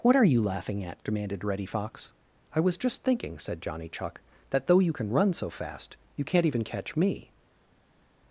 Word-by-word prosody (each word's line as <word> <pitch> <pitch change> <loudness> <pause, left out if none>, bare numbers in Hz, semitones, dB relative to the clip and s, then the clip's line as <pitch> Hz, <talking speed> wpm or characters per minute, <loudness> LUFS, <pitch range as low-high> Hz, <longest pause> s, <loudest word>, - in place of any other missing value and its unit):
"What 250 +2 +8
are 260 -4 +8
you 130 - +6
laughing 100 0 -2
at?" 90 - -10
demanded 105 -3 -3
Reddy 100 -1 -2
Fox. 110 +1 -5 0.4
"I - - +3
was 180 +2 +4
just 250 +6 +2
thinking," 245 - 0
said 75 - -2
Johnny 80 +1 -6
Chuck, - - -7 0.3
"that 135 -1 +1
though 180 +4 +7
you 175 -4 +3
can 110 -9 -4
run 195 - +4
so - - -1
fast, - - -8 0.2
you 145 - -2
can't 170 +4 +3
even 120 -8 +2
catch 110 - -6
me." 185 +5 0
125 Hz, 195 wpm, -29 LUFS, -, 0.4 s, What